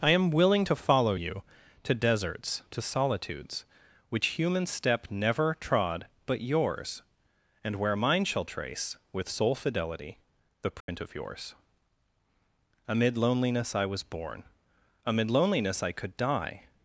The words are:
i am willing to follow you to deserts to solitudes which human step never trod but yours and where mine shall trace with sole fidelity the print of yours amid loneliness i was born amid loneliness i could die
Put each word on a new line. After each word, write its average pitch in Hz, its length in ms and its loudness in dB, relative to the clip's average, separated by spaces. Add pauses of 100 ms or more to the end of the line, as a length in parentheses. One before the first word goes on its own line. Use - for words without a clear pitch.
i 151 80 4
am 180 220 6
willing 190 340 6
to 160 140 4
follow 123 380 4
you 87 300 -4 (420)
to 135 100 2
deserts 110 800 0
to 117 100 -6
solitudes 104 840 -4 (460)
which - 280 -2
human 180 280 0
step - 440 0
never 117 480 0
trod 90 480 0 (200)
but 131 160 -2
yours 127 600 -2 (640)
and 107 120 -2
where 101 200 2
mine 151 300 2
shall 92 180 -2
trace - 540 -8 (160)
with 92 160 -4
sole 120 260 2
fidelity 82 640 -4 (440)
the - 80 -2
print - 300 -10
of - 140 -10
yours - 400 -10 (1300)
amid 117 280 2
loneliness 120 580 0
i 101 120 2
was 98 180 -4
born 78 400 -10 (600)
amid 113 240 0
loneliness 131 520 2
i 90 100 -2
could - 260 -10
die 120 480 -4 (180)